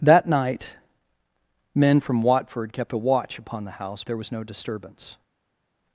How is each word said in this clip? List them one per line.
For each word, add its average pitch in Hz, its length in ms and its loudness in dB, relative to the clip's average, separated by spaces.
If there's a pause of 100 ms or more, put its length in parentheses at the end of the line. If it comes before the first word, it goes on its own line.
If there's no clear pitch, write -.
That 156 260 8
night 131 480 -2 (1000)
men 143 240 6
from 123 240 -2
Watford 120 500 0
kept 123 180 -8
a 123 60 -4
watch 123 400 -2
upon 107 280 -10
the 98 60 -12
house, 98 340 -12
there 117 120 -6
was 110 140 -10
no 113 120 -6
disturbance. - 760 -12 (760)